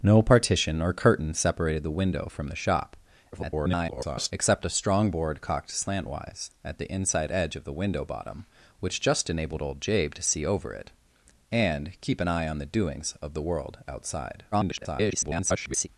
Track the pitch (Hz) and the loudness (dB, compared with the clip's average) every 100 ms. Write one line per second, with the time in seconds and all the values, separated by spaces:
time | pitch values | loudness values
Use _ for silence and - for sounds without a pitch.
0 | 101 110 110 123 - 92 - 80 85 87 | 10 8 10 6 6 2 2 0 0 4
1 | 117 - 78 78 87 - 82 78 76 78 | 6 6 0 0 0 2 0 0 -2 0
2 | 95 76 - - 71 - - 85 - - | 0 0 -4 -6 -8 -4 0 0 0 -16
3 | - - _ - - 78 76 87 82 - | -20 -20 _ -10 -4 0 0 0 -2 -4
4 | - 64 - 98 - 101 87 - 104 98 | -6 -4 -4 0 2 2 0 -2 2 4
5 | 107 82 80 78 - 76 - - - 98 | 4 2 -2 -4 -4 -4 -4 -6 -4 -4
6 | 71 69 - - - _ 76 - - 95 | -4 -8 -10 -12 -14 _ -12 -8 -4 -2
7 | 95 82 78 92 82 76 - 73 101 76 | 0 0 0 0 -2 -4 -8 -4 -2 -2
8 | 71 64 - 50 - - - _ 92 - | -4 -6 -8 -12 -16 -20 -20 _ -4 0
9 | - - - 80 78 78 71 69 - 104 | 2 2 0 -2 -2 -4 -4 -4 0 2
10 | 73 - - 80 76 101 - 50 - - | 2 -2 -2 0 0 0 -2 -10 -14 -20
11 | _ _ - _ _ 117 98 73 73 - | _ _ -20 _ _ 0 2 0 -4 -8
12 | - 127 87 85 80 76 71 110 87 69 | -4 0 2 2 0 -4 -2 0 0 -2
13 | 73 - 76 78 78 82 67 - - 65 | -8 -8 -8 -4 -2 -2 -4 -12 -12 -10
14 | - 80 62 - - 104 95 - - 76 | -8 -6 -8 -12 -2 0 0 -2 -6 0
15 | 104 - - 80 87 92 - - - | 0 0 -2 -2 0 -2 -2 -6 -4